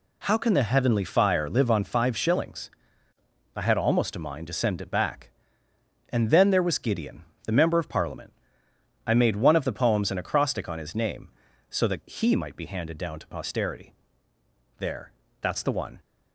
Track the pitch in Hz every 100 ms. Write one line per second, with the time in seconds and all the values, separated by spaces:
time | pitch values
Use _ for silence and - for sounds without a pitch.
0 | _ _ - 226 - 165 110 131 127 107
1 | 92 - 101 85 73 104 123 110 98 123
2 | 123 113 - 170 - - - _ _ _
3 | _ _ _ _ _ 104 95 110 95 185
4 | - 95 76 71 82 90 113 87 95 101
5 | 101 - - _ _ _ _ _ _ _
6 | _ 120 113 156 196 185 175 - 117 87
7 | 71 60 - _ - 113 165 170 - 104
8 | 85 64 - _ _ _ _ _ _ _
9 | - 117 120 101 135 160 135 101 120 107
10 | 101 92 - 147 143 - 90 82 78 110
11 | 110 60 - _ _ _ _ - 107 90
12 | - - 233 135 76 73 82 95 82 78
13 | 87 78 - 85 76 113 98 67 - _
14 | _ _ _ _ _ _ _ _ 92 64
15 | - _ _ _ 92 85 - 104 62 -
16 | _ _ _